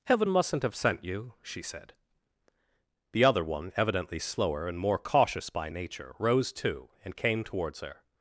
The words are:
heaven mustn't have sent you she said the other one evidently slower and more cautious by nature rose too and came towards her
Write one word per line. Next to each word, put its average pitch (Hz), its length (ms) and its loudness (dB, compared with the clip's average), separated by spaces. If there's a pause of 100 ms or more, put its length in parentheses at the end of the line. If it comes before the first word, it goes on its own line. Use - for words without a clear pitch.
heaven 214 240 4
mustn't 180 340 2
have 120 140 -2
sent - 280 0
you 101 380 -6
she - 200 -10
said - 320 -12 (1200)
the 117 120 6
other 110 200 6
one 80 320 -4
evidently 95 420 -2
slower 82 500 -2
and 87 100 -6
more 95 200 2
cautious - 520 2
by 80 200 -6
nature 78 500 -10
rose 123 340 2
too 80 360 -4 (160)
and 95 120 -10
came 113 280 0
towards 85 360 -4
her 73 220 -12 (180)